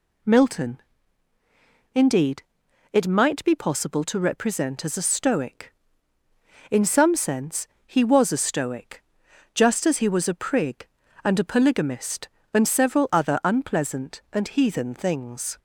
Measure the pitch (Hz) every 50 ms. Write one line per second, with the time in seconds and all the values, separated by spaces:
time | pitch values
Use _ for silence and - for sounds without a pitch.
0 | _ _ _ _ _ 214 220 247 269 247 - - 135 120 127 - _ _ _ _
1 | _ _ _ _ _ _ _ _ _ _ _ _ _ _ _ _ _ _ _ 262
2 | 262 262 240 190 151 135 135 - _ _ _ _ _ _ _ _ _ _ - 214
3 | 180 185 185 202 233 294 302 - - 349 330 _ - 180 139 - - 156 - 151
4 | 151 - - 196 180 175 - _ - 226 196 - 143 131 135 - - 156 - 196
5 | 175 - - - - 277 233 156 127 - _ _ - - _ _ _ _ _ _
6 | _ _ _ _ _ _ _ _ _ _ _ - - - - 214 208 202 - 277
7 | 302 339 339 311 - - 139 131 135 156 - - - _ _ _ _ _ - 262
8 | 247 220 277 277 240 - 160 135 - - - 156 131 123 123 117 - _ - -
9 | _ _ _ _ _ _ _ - _ _ _ - 226 233 226 - - - 294 -
10 | 226 208 185 185 170 - 175 _ - - - 247 165 135 123 _ - _ _ _
11 | _ _ _ - _ 208 196 202 196 - - 247 254 285 262 - 160 139 127 -
12 | - - - - - _ _ _ _ _ - 214 220 - - - 262 254 - 294
13 | 285 - - 170 156 - 143 - - 175 214 262 269 - - 170 147 - - 135
14 | 131 - - - _ _ - 208 202 - - 277 277 226 - 151 120 123 123 -
15 | - 185 165 135 127 120 120 120 - - - _